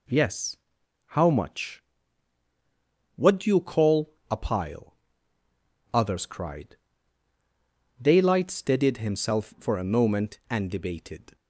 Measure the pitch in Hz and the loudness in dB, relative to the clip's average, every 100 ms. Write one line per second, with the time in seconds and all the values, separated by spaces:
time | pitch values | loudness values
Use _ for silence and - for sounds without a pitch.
0 | _ 131 117 - - - _ _ _ _ | _ 0 0 -4 -12 -12 _ _ _ _
1 | _ 143 170 135 82 - - - _ _ | _ 2 4 2 -2 -8 -12 -14 _ _
2 | _ _ _ _ _ _ _ _ _ _ | _ _ _ _ _ _ _ _ _ _
3 | _ - 156 196 214 190 - - 156 156 | _ 2 2 4 2 0 2 2 4 2
4 | 151 _ _ 110 - 107 80 - - _ | -2 _ _ -6 -4 -4 -4 -12 -18 _
5 | _ _ _ _ _ _ _ _ _ 117 | _ _ _ _ _ _ _ _ _ -2
6 | 104 90 - - 85 73 - - _ _ | 0 -4 -8 -10 -10 -10 -16 -20 _ _
7 | _ _ _ _ _ _ _ _ _ _ | _ _ _ _ _ _ _ _ _ _
8 | 127 180 185 185 185 - - 131 139 120 | 4 6 4 2 -2 -6 -2 2 2 0
9 | 107 98 - 110 - - - 98 92 117 | -6 -4 -2 -2 -4 -10 -4 -4 0 2
10 | 113 101 104 - _ 113 95 90 90 85 | 2 0 -4 -8 _ -4 -4 -4 -6 -8
11 | - 78 - _ | -12 -16 -18 _